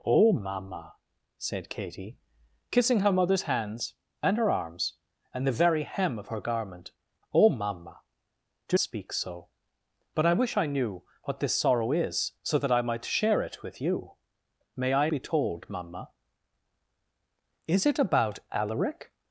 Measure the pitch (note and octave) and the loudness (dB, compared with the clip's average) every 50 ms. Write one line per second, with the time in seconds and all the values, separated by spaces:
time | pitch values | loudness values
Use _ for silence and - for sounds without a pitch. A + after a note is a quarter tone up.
0 | - - A#2+ A#2 G#3 A3+ F#3+ A#2 G2 F#2+ G2 F#2+ F#2+ F#2+ F#2 E2 E2+ E2+ - _ | 2 4 6 6 8 6 4 2 0 -4 -6 -6 -6 -8 -10 -10 -12 -14 -20 _
1 | _ _ _ _ _ _ _ _ - - A2 F#2+ F2+ - - - G2+ F2+ - - | _ _ _ _ _ _ _ _ -8 -4 -4 -4 -6 -6 -8 -6 -6 -6 -8 -8
2 | F#2+ G#2+ - _ _ _ _ _ _ _ _ _ _ _ - B3 A#3 - B3+ G#3 | -10 -10 -12 _ _ _ _ _ _ _ _ _ _ _ 2 2 2 4 0 2
3 | G3 G#3 F#3+ F#3 F#3 F3 G3 F#3 - - C3+ A#2+ A2 G#2 G#2+ A#2+ - - _ _ | 2 4 4 4 4 2 2 0 0 -2 -2 -2 -2 -4 -6 -8 -8 -10 _ _
4 | _ _ _ _ - E3 G#3 A3 A#3 F#3+ A2+ F#2 E2+ E2 E2 E2+ - - _ _ | _ _ _ _ 0 0 2 2 2 2 2 0 -2 -4 -6 -8 -8 -8 _ _
5 | _ _ _ _ _ _ - B2+ C3+ C3+ A#2+ A#2 F3 F3 E3 D#3 D3 - - - | _ _ _ _ _ _ -6 -2 0 0 2 4 4 4 4 2 -2 -4 -2 -2
6 | F#3+ E3 B2 G#2+ G2 - A#2 G#2+ - A#2+ A#2 A2+ A2 G2 F2+ F2 - - _ _ | 0 0 0 -4 -4 -4 -6 -4 -2 -2 -2 -2 -2 -4 -8 -14 -16 -18 _ _
7 | _ _ _ _ _ _ - D#3+ G3+ G#3+ C#3+ G#2+ G2+ G#2 G2 F2 E2+ E2+ E2+ - | _ _ _ _ _ _ 4 6 6 6 6 2 -2 -2 -2 -4 -10 -16 -18 -18
8 | _ _ _ _ _ _ _ _ _ _ _ _ _ - F3+ F#3+ - - - G#2+ | _ _ _ _ _ _ _ _ _ _ _ _ _ 0 0 0 0 -2 -6 -8
9 | F#2+ - - - - F#2 F2 F2 E2+ _ _ _ _ _ _ _ _ _ _ _ | -8 -6 -8 -8 -8 -8 -10 -10 -14 _ _ _ _ _ _ _ _ _ _ _
10 | _ _ _ D#3 D#3 E3+ F3 F#3+ B3+ A3+ - G#3+ E3+ D3 C#3+ C#3 B2+ A2 F#2+ F2 | _ _ _ 0 2 2 2 2 0 0 0 -2 -2 0 0 0 0 0 -2 -6
11 | _ _ _ _ _ - C3+ - C#3+ C3+ - - - C#3 B2+ A#2+ A2+ A#2 C#3+ F3 | _ _ _ _ _ -6 -4 -2 -2 -2 -2 0 2 2 2 2 2 0 2 0
12 | C#3 F2+ E2+ - - - _ _ _ - - C#3 C#3 C3 B2 A#2+ A#2+ A#2+ A#2 A#2 | 0 -2 -2 -4 -6 -6 _ _ _ -2 -2 0 2 2 2 2 2 0 -4 -4
13 | - - - - G#3 A3 G#3+ B2+ F2+ - - - - F#2+ - - C3 E3 F#3 - | -4 -4 -2 0 2 2 2 2 0 -2 -6 -10 -10 -12 -8 -4 -2 -2 -2 -2
14 | - - - _ _ _ _ _ _ _ _ _ _ _ _ B2+ B2+ C3 C3+ C#3 | -4 -10 -20 _ _ _ _ _ _ _ _ _ _ _ _ -4 -2 0 2 2
15 | D3 D#3+ E3 C3 - - - D3+ C3 G#2 E2+ E2+ - - G#2+ F#2 E2+ F2 E2+ F#2 | 2 2 0 -2 -2 -2 0 0 0 0 -2 -6 -8 -8 -8 -8 -8 -8 -10 -12
16 | C3+ - _ _ _ _ _ _ _ _ _ _ _ _ _ _ _ _ _ _ | -12 -12 _ _ _ _ _ _ _ _ _ _ _ _ _ _ _ _ _ _
17 | _ _ _ _ _ _ _ _ _ _ _ _ _ - E3 G3 - D4 - - | _ _ _ _ _ _ _ _ _ _ _ _ _ 0 0 2 2 2 2 2
18 | - E3+ D3+ C3 A#2 G#2+ G#2 - _ _ - G#2 G#2+ G#2 A2 A#2+ F3+ D4 D4+ _ | 2 2 4 2 2 0 -2 -8 _ _ -2 -2 -2 0 0 -2 -2 -2 -4 _
19 | - _ _ _ _ _ | -20 _ _ _ _ _